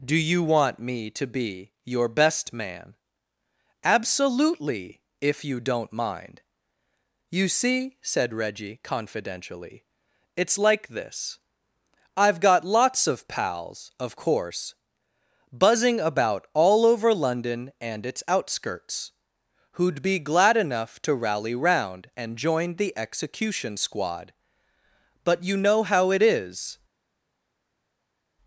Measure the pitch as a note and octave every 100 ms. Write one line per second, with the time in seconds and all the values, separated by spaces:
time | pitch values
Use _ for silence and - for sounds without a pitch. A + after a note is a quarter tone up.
0 | C3 D#3+ D#3+ F3 D#3+ D#3 C3+ - A#2+ B2
1 | G#2+ - C3 C3 A2+ F#2 G2+ _ - B2
2 | A#2+ A2+ D#3 - - A#2+ G2+ F2 F2 -
3 | _ _ _ _ _ _ _ _ D#3+ A3+
4 | A3 - C#4 B3 D#4 F4 D3 A2 F2+ -
5 | _ _ C#3+ C#3+ D3 B2+ A#2 A#2+ A2 A2
6 | A2+ E2+ F2 - _ _ _ _ _ _
7 | _ _ _ F3 F#3+ - B3 B3+ C4 _
8 | - - B2 A2 G#2+ G#2 G#2 A2 - B2+
9 | G#2+ A2 G2+ F2+ - F2+ F2 G#2+ _ _
10 | _ _ _ - F3+ - G#3+ G#3+ - A2+
11 | G#2+ - - - _ _ _ _ _ _
12 | _ - G3+ E3+ G3 F3+ F3 A3 B3+ B3+
13 | - B2 - - G2 F2 F2 - - _
14 | B2 - - B2+ F2 - - _ _ _
15 | _ _ _ _ _ B2+ F#3+ A#3 A#3+ A#3
16 | D#3+ C3+ A#2 G2+ _ D3+ F3 G#3+ A3+ A#3
17 | A3+ G#3 C3+ B2 A#2+ A#2 C3 _ A#2+ G#2+
18 | A#2+ - - F#3 - - A2 F2+ - -
19 | - _ _ _ _ _ _ - F3+ C#3+
20 | F#3+ F#3+ C#3+ E3 G3+ A3+ E3+ A#2+ A2+ -
21 | - C3+ A2+ G#2 A2 A#2+ E3 E3+ G2+ F#2
22 | - - A2+ A2+ D3 D#3+ F3 E3+ G3+ -
23 | A2+ - D3 - A3 - A#2 G2+ - G#2
24 | F2+ E2+ F#2 _ _ _ _ _ _ _
25 | _ _ - E3+ F3+ G3 G3+ A3 F#3+ F#3+
26 | F#3 F#3+ A3 C#3 F#2 F#2 - - _ _
27 | _ _ _ _ _ _ _ _ _ _
28 | _ _ _ _